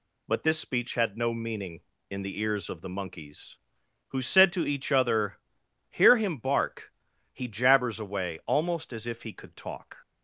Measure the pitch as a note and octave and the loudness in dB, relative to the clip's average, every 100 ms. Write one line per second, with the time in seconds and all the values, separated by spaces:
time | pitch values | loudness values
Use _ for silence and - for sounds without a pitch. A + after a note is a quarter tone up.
0 | _ _ - C#3 D#3 D#3+ - B2+ A#2 - | _ _ -2 0 2 0 -2 -4 -2 -2
1 | A2+ G#2 A#2+ A#2 A2+ G#2+ F#2+ E2 _ _ | -2 0 -2 0 -2 -4 -6 -8 _ _
2 | _ G2 G2 F2 G#2+ G#2 F#2+ F2 F#2 F#2+ | _ -6 -4 -2 -2 -2 -4 -8 -6 -6
3 | F#2+ - D2 D2 - - _ _ _ _ | -6 -8 -12 -14 -16 -20 _ _ _ _
4 | _ C3 B2+ F#3+ F#3+ F#3 C#3+ C#3+ - C3+ | _ -6 2 6 6 4 -2 -4 2 2
5 | B2 A2+ G#2 - _ _ _ _ _ - | 4 2 0 -6 _ _ _ _ _ 4
6 | G3+ A#3+ G#3 C#3 C3+ C3+ D#2 - - _ | 4 6 2 -2 0 2 0 -6 -20 _
7 | _ _ _ - B2 G#2 B2+ C3+ B2 G#2 | _ _ _ -8 -6 2 6 6 4 -4
8 | G2+ G2 F2+ D#2+ - C3+ E3+ E3+ - A2+ | -4 -2 -2 -4 0 2 2 -4 -4 -6
9 | A2+ A#2 A2+ F#2+ - - - D2 - - | -6 -6 -8 -10 -14 -10 -8 -8 -12 -20
10 | _ _ | _ _